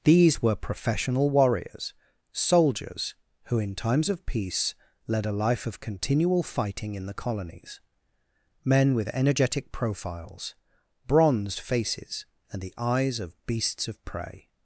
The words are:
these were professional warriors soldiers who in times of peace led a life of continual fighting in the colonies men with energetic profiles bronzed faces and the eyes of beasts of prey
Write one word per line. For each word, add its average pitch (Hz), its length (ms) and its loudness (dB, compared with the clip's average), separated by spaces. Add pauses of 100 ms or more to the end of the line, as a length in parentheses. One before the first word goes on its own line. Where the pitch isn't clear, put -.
these 170 380 6
were 110 140 2
professional - 720 -2
warriors 131 640 0 (380)
soldiers - 800 2 (320)
who 120 140 0
in 101 160 -4
times 139 340 0
of 185 160 -4
peace - 500 -4 (320)
led 110 180 0
a 107 60 -2
life 107 360 0
of - 140 -8
continual 156 600 0
fighting 107 540 -4
in 95 100 -8
the 98 80 -8
colonies - 680 -8 (840)
men 135 300 6
with 113 160 0
energetic 135 640 2
profiles 90 800 -6 (540)
bronzed 131 520 4
faces - 680 -4 (240)
and 95 100 -6
the 92 160 -10
eyes 123 420 -2
of 87 160 -8 (120)
beasts - 400 -4
of 110 180 -12
prey - 460 -10 (140)